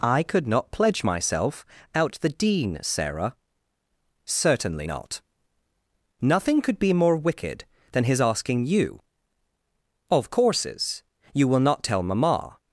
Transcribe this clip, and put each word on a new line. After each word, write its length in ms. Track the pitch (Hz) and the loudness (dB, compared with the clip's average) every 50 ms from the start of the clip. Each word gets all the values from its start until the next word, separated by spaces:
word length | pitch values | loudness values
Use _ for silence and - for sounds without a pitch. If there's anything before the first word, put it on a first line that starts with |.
"I 220 | - 120 123 143 165 | 2 2 2 0 0
could 240 | - - 190 147 | 0 0 0 0
not 240 | 117 110 123 - _ | 2 0 0 -2 _
pledge 320 | - - 220 220 190 - - | -4 0 0 0 0 0 -2
myself 600 | 101 87 85 - - 87 80 95 135 - - - _ - - - _ - | -2 -2 -2 -2 -2 -2 -2 -2 -2 -4 -8 -20 _ -20 -20 -20 _ -2
out 240 | 156 165 135 - - | -2 -2 -2 -2 -4
the 80 | - 160 | -4 -4
Dean, 500 | 147 - 214 214 208 180 127 98 80 - | -2 0 0 0 0 0 -2 -4 -4 -6
Sarah." 540 | - - - - 78 73 73 78 90 120 - _ _ _ _ _ _ _ _ _ _ _ _ _ _ _ _ _ _ | -6 -6 -4 -4 -4 -4 -4 -4 -4 -6 -6 _ _ _ _ _ _ _ _ _ _ _ _ _ _ _ _ _ _
"Certainly 640 | - - - - 170 135 - - 92 80 76 76 | -6 -4 0 2 2 2 2 0 -6 -6 -6 -6
not. 360 | 80 76 64 - _ - - _ _ _ _ _ _ _ _ _ _ _ _ _ _ _ _ _ _ _ _ | -6 -8 -8 -8 _ -14 -14 _ _ _ _ _ _ _ _ _ _ _ _ _ _ _ _ _ _ _ _
Nothing 400 | - 131 160 190 - - 302 302 | 0 2 2 2 2 2 2 2
could 180 | - - 214 - | 2 0 -2 0
be 140 | 202 190 | 2 2
more 240 | 180 175 170 170 165 | 4 4 4 4 2
wicked 480 | 160 151 170 156 - - 80 62 - - _ _ _ _ _ | 2 0 -2 -2 -2 -8 -10 -10 -10 -16 _ _ _ _ _
than 140 | - 127 120 | -2 0 2
his 160 | 123 135 127 | 2 2 2
asking 460 | 131 113 110 - - - 127 120 120 | 2 0 0 -2 -4 -2 -2 -2 0
you. 340 | 139 190 214 151 65 - - _ _ _ _ _ _ _ _ _ _ _ _ _ _ _ _ _ _ _ _ _ _ | 0 0 0 0 0 -4 -14 _ _ _ _ _ _ _ _ _ _ _ _ _ _ _ _ _ _ _ _ _ _
Of 200 | 180 143 113 - | 0 0 0 0
courses, 720 | - 233 247 240 180 - - - - - - - - - _ _ _ _ _ _ | 0 2 2 4 2 0 -4 -6 -6 -6 -8 -8 -8 -12 _ _ _ _ _ _
you 160 | - 139 139 127 | 0 2 4 4
will 100 | 131 131 | 4 4
not 240 | 131 143 139 - | 4 2 2 0
tell 200 | - - 110 95 | -2 -2 0 0
mamma." 560 | 87 90 95 110 147 170 143 87 - - - _ _ _ | 0 0 0 2 2 2 2 0 -4 -10 -18 _ _ _